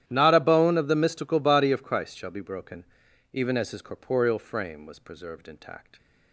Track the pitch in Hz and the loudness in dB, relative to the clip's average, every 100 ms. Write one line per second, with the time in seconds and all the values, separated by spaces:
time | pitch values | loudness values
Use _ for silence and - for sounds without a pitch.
0 | _ 127 151 160 156 160 165 170 143 156 | _ 2 6 6 6 4 4 2 0 0
1 | 160 - 147 160 139 143 139 131 - 110 | 0 -2 -2 0 4 4 4 0 -2 -6
2 | 80 - 92 95 92 95 - 87 - _ | -4 -12 -12 -12 -10 -12 -12 -18 -18 _
3 | _ _ _ 131 123 127 104 104 - 95 | _ _ _ -6 -2 -2 -4 -10 -14 -18
4 | - 131 120 110 - 113 92 76 76 - | -4 0 0 -2 -6 -8 -8 -12 -18 -20
5 | - 80 87 80 - 76 - - _ _ | -20 -16 -14 -14 -18 -20 -18 -18 _ _
6 | _ _ _ | _ _ _